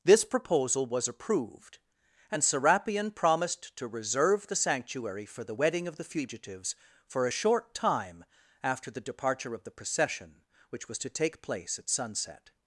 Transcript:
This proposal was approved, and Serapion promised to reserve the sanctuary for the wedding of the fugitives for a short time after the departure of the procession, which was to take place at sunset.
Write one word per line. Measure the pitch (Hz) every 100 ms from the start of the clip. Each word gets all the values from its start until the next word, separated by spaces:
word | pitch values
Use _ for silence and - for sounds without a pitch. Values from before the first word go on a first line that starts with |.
This | 165 220
proposal | - 247 - 160 127 135 127
was | 123 120
approved, | - - 202 107 - - - _ _ _ _ _
and | 156
Serapion | - 143 143 190 220 208 214
promised | - 170 160 175 - -
to | - 120
reserve | 113 107 131 165 202 -
the |
sanctuary | 196 180 139 - 135 113 98 104
for | -
the | 117
wedding | 110 156 175 175
of | 156
the |
fugitives | 156 160 131 113 - 95 95 - - _
for | _ 131 123
a |
short | - 214 233 -
time | - 214 135 95 87 - _ _ _
after | 131 131 -
the | 120
departure | 113 - 135 131 127 113
of |
the | -
procession, | - 113 - 151 - 87 78 _ _ _
which | - -
was | 113
to | 131
take | - 160 -
place | - 107 - -
at | -
sunset. | - 117 101 - 78 - _